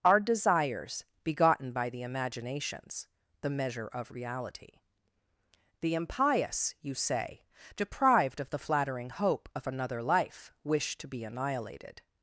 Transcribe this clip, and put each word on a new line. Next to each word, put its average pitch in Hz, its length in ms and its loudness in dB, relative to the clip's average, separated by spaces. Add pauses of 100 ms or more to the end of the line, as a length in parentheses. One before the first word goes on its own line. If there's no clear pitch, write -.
Are 190 160 8
desires, 175 840 0 (180)
begotten 160 500 2
by 123 180 -2
the 123 100 -10
imaginations, 127 1040 -6 (340)
the 143 100 -2
measure 127 360 -4
of 120 220 -8
reality? 123 720 -8 (1000)
The 165 120 2
impious, 170 880 0
you 135 140 -6
say, - 480 -2 (320)
deprived 208 640 2
of 139 100 -6
the 147 100 -4
flattering 139 500 0
hope 180 440 0
of - 140 -6
another 131 340 -4
life, 156 520 0 (100)
wish 147 360 0
to - 100 -12
be 123 160 -6
annihilated. 120 760 -6 (220)